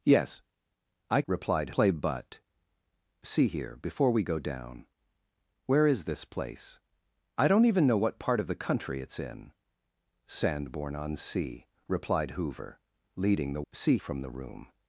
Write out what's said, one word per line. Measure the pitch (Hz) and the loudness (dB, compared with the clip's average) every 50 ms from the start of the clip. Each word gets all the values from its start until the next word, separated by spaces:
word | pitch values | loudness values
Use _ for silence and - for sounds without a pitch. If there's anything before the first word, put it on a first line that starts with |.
| _ | _
"Yes, | 143 143 101 69 - - - _ _ _ _ _ _ _ _ _ _ _ _ _ _ | 6 6 6 4 -2 -10 -16 _ _ _ _ _ _ _ _ _ _ _ _ _ _
I | - 135 - | 0 0 2
replied | - 92 87 - - 90 78 76 73 | 0 -2 -2 2 0 2 2 0 0
play | - - 113 101 | 2 4 4 4
but, | 87 76 73 80 67 62 - _ - - _ _ _ _ _ _ _ _ _ _ _ _ _ _ _ _ | 4 2 -2 -2 -2 -4 -8 _ -20 -20 _ _ _ _ _ _ _ _ _ _ _ _ _ _ _ _
see | - - - 165 135 | -12 -2 2 2 2
here, | 107 78 78 64 55 58 | 2 2 -4 -6 -6 -10
before | 64 - 85 - - 143 127 | -8 -8 -8 0 2 2 4
we | 117 117 92 | 4 2 0
go | - 82 80 | 0 -2 -2
down, | 71 76 67 64 62 62 62 58 58 _ _ _ _ _ _ _ _ _ _ _ _ _ _ _ _ | -2 -4 -6 -6 -8 -12 -14 -16 -18 _ _ _ _ _ _ _ _ _ _ _ _ _ _ _ _
where | - 131 147 151 | 0 2 4 4
is | 151 139 101 78 | 4 2 0 -2
this | 82 76 - - | -6 -6 -6 -8
place? | _ - 90 69 60 57 - - - - - _ _ _ _ _ _ _ _ _ _ _ | _ -8 -6 -6 -6 -8 -12 -16 -18 -20 -20 _ _ _ _ _ _ _ _ _ _ _
I | - 127 | 0 2
don't | 156 196 214 233 | 4 6 6 6
even | 240 190 185 156 | 6 6 6 4
know | 127 117 | 6 4
what | 101 104 110 - | 4 2 0 -2
part | _ - - 123 110 | _ -2 0 0 0
of | 92 | 0
the | 78 90 | -2 -4
country | - - - 156 120 - - 69 67 | -4 -2 -2 -2 -2 -2 -4 -6 -6
it's | 65 - - - | -6 -8 -8 -8
in." | 73 60 55 53 55 - _ _ _ _ _ _ _ _ _ _ _ _ _ _ _ | -8 -8 -8 -12 -16 -18 _ _ _ _ _ _ _ _ _ _ _ _ _ _ _
"Sandbourne | - - - - 90 76 73 73 65 65 76 73 71 71 | -12 -4 -2 0 0 0 -2 -4 -6 -6 -6 -6 -4 -6
on | 73 73 76 76 | -6 -4 -6 -6
sea," | 76 - - - 98 80 65 60 60 _ _ _ _ _ | -6 -6 -4 -4 -4 -4 -4 -8 -12 _ _ _ _ _
replied | - 92 87 - - 95 80 78 78 | -4 -2 -2 0 0 0 0 0 -2
Hoover, | - 92 85 73 64 - 52 50 - _ _ _ _ _ _ _ _ | -4 -4 -4 -4 -4 -8 -12 -14 -14 _ _ _ _ _ _ _ _
leading | 92 92 104 101 80 71 69 | -2 2 2 2 2 0 -2
the | 71 73 76 _ | -4 -4 -6 _
see | - - - 151 135 | -8 -2 2 2 2
from | 107 - - 73 69 | 2 0 -4 -6 -6
the | 67 65 | -6 -6
room. | 62 65 65 60 50 50 52 - _ _ _ | -8 -10 -10 -10 -12 -14 -16 -18 _ _ _